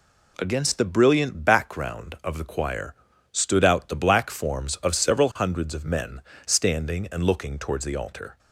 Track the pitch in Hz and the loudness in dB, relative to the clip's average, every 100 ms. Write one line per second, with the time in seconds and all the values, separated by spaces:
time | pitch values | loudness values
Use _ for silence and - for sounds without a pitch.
0 | _ _ _ - 92 123 147 - 107 98 | _ _ _ -6 -2 -2 -2 -2 0 6
1 | 127 147 139 80 78 110 - 85 65 57 | 6 6 0 -2 4 4 2 -8 -8 -8
2 | 76 - - 78 78 - 73 60 53 _ | -14 -10 -8 -6 -6 -4 -4 -4 -10 _
3 | _ _ _ - - 98 90 87 - 78 | _ _ _ -6 2 6 6 4 0 0
4 | 90 101 - - 78 67 69 - 90 82 | 4 4 2 -6 -4 -4 -6 -4 -2 0
5 | - 123 139 - 95 82 76 78 76 82 | 0 2 2 2 -2 -2 -4 -6 -4 -4
6 | 53 62 - - - - 101 78 78 85 | -4 -12 -18 -18 -2 0 2 0 -2 -4
7 | 101 87 90 92 71 69 - 69 71 69 | -4 0 0 0 -4 -8 -4 -4 -4 -6
8 | 55 - - - _ | -8 -12 -16 -18 _